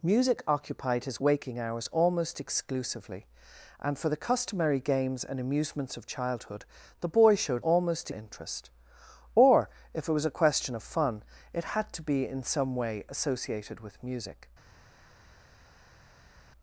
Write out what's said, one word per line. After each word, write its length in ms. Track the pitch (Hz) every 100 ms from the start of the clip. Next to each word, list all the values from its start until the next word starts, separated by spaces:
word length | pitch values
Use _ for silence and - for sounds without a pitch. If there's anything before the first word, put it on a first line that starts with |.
Music 380 | 160 220 254 240 -
occupied 560 | 147 - - 131 123
his 160 | 131 117
waking 400 | 139 147 - 120
hours 280 | 117 117 -
almost 500 | 160 175 175 165 -
exclusively, 880 | - - - 131 120 113 - 98 - - - - - -
and 200 | 143 143
for 100 | 156
the 80 | 151
customary 640 | - 247 - 190 156 139
games 440 | 131 135 131 127
and 160 | - 131
amusements 560 | 127 147 151 147 131
of 120 | - -
childhood 580 | - 127 123 - 104 - - - _
the 80 | 170
boy 260 | 226 220
showed 300 | 202 - 120
almost 500 | 160 175 175 165 -
interest; 640 | 101 113 - 160 - - - - - - - -
or, 340 | - 269 185 104 - -
if 160 | - 156
it 40 |
was 120 | 151
a 160 | 147 -
question 320 | 156 - -
of 80 | 120
fun, 400 | - 165 143 107 - - -
it 220 | - -
had 180 | 214 208
to 80 | -
be 260 | 151 139 131
in 140 | 135
some 340 | 123 156 135
way 280 | 123 117 107 -
associated 680 | - 151 127 - 107 101 101
with 240 | 107 -
music. 460 | 127 127 101 - - - - - - - - - - - - - - - - - - - - - - -